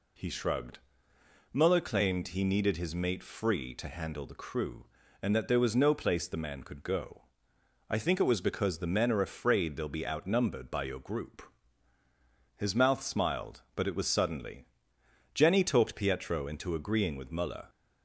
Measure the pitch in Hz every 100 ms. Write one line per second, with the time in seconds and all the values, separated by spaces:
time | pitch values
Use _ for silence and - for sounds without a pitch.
0 | _ - 90 - 87 71 62 - _ _
1 | _ _ _ _ _ 135 165 180 - 107
2 | 98 90 - 92 95 98 101 85 85 85
3 | 90 92 - - 113 90 64 62 76 -
4 | 82 73 71 - - 127 85 57 - _
5 | _ _ 101 107 110 123 120 113 147 151
6 | 104 87 - 82 78 69 - 71 80 92
7 | - - _ _ _ _ _ _ _ 110
8 | 147 185 160 107 95 - 101 82 85 98
9 | 120 107 95 - 120 110 82 73 78 78
10 | 73 78 92 113 117 67 65 71 69 65
11 | - 110 87 - - _ _ _ _ _
12 | _ _ _ _ _ _ 104 101 131 135
13 | - 104 85 67 53 52 _ - 95 90
14 | - - 90 78 55 57 - _ _ _
15 | _ _ _ - 151 196 180 123 110 -
16 | 98 92 - 82 71 78 90 82 80 110
17 | 92 69 65 82 85 - - _ _ _